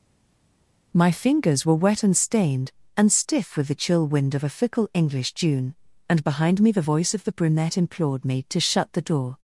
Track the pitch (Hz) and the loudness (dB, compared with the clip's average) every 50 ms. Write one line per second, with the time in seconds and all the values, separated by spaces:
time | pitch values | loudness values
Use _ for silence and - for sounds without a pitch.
0 | _ _ _ _ _ _ _ _ _ _ _ _ _ _ _ _ _ _ - 175 | _ _ _ _ _ _ _ _ _ _ _ _ _ _ _ _ _ _ 2 4
1 | 170 180 165 - - 247 294 311 269 170 143 131 - 160 160 160 185 202 214 - | 4 4 2 0 0 0 0 2 2 0 0 0 0 0 0 2 2 0 0 2
2 | - 202 175 - - - - 220 190 147 135 127 131 - _ - - - _ - | 0 0 2 2 0 0 0 0 0 0 0 -2 -4 -6 _ -20 -20 -6 _ 2
3 | 214 208 - - - - 320 277 175 - - 156 139 143 143 - - - 175 170 | 2 4 2 0 -2 0 -2 -2 -2 -2 -4 -4 -2 -2 -4 -4 0 0 2 2
4 | 160 143 147 147 139 139 135 139 147 143 - - 240 233 - 247 214 - - 180 | 2 2 0 0 0 0 -2 -2 -4 -4 -2 -2 -4 -2 0 -2 -4 0 0 0
5 | 165 147 139 131 123 - - - - 151 143 131 127 131 - _ - - - - | 0 0 0 -4 -6 -6 -6 -2 0 0 0 0 -2 -6 -8 _ -20 -20 -20 -20
6 | _ - 175 160 147 160 139 143 160 170 190 190 214 226 208 202 151 151 151 156 | _ -2 -2 0 0 -2 -2 0 2 2 4 4 4 4 4 2 0 0 0 0
7 | 175 - - 196 - 214 - - 175 160 156 160 160 165 - 190 175 160 - - | 0 -2 -4 -4 -6 -6 -4 0 0 2 2 0 0 -2 0 -2 -2 -2 -2 -4
8 | 165 143 135 131 - 131 127 131 131 _ - 175 - - - 196 165 _ - 175 | -2 -2 -2 -2 -2 -2 -2 -2 -4 _ -4 -2 -2 0 0 -2 -2 _ -4 -6
9 | 156 - 170 143 127 123 131 _ _ _ _ | -2 -2 -2 -2 -2 -4 -8 _ _ _ _